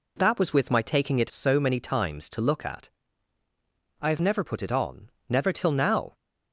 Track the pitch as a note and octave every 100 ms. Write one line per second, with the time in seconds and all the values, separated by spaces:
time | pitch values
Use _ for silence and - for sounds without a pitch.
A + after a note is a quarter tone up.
0 | _ - F#3+ A#3+ F#3 C#3+ - A#2+ - C#3+
1 | C#3 C3 A#2 - C#3 C#3+ C#3 B2+ - C3
2 | F2 D2 - - A#2 D#3 - C#2 - _
3 | _ _ _ _ _ _ _ _ _ _
4 | D#3 D#3 F3 G#3+ E3 A2+ F#2+ C3 E2+ B1+
5 | G2 _ _ B2 F#3+ E3+ E3+ C#3 D#3+ G#3+
6 | - _ _ _ _